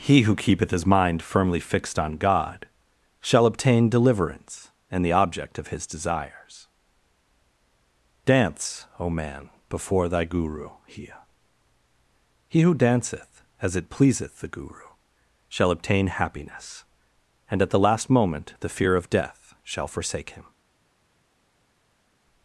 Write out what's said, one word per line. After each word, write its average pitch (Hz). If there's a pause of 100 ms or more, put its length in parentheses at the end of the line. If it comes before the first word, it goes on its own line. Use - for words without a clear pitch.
He 139
who 107
keepeth -
his 87
mind 90
firmly 92
fixed -
on 78
God, 90 (560)
shall 117
obtain 117
deliverance 110 (180)
and 90
the 85
object 85
of -
his 78
desires. 80 (1600)
Dance, 123 (100)
O 87
man, 71 (180)
before 87
thy 85
Guru; 80 (160)
here - (1300)
He 165
who 175
danceth 120 (180)
as 92
it 85
pleaseth 127
the 78
Guru - (600)
shall 92
obtain 98
happiness, - (680)
and 95
at 95
the -
last 104
moment 92
the 85
fear 92
of 87
Death - (100)
shall -
forsake -
him. - (2000)